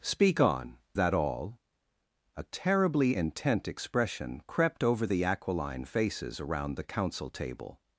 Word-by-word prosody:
"Speak 195 Hz, -5 st, +4 dB
on: 65 Hz, -, +3 dB, 0.2 s
that -, -, +3 dB
all?" 110 Hz, +6 st, -1 dB, 0.8 s
A -, -, -8 dB
terribly 180 Hz, -9 st, +3 dB
intent 80 Hz, -4 st, 0 dB
expression 65 Hz, +2 st, -2 dB
crept 165 Hz, -4 st, +1 dB
over 120 Hz, -1 st, +3 dB
the 90 Hz, -3 st, +1 dB
aquiline 85 Hz, -8 st, -2 dB
faces 105 Hz, -, -2 dB
around 70 Hz, -3 st, -3 dB
the -, -, -6 dB
council -, -, -3 dB
table. 65 Hz, -, -9 dB
95 Hz, 130 wpm, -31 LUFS, -, 0.8 s, Speak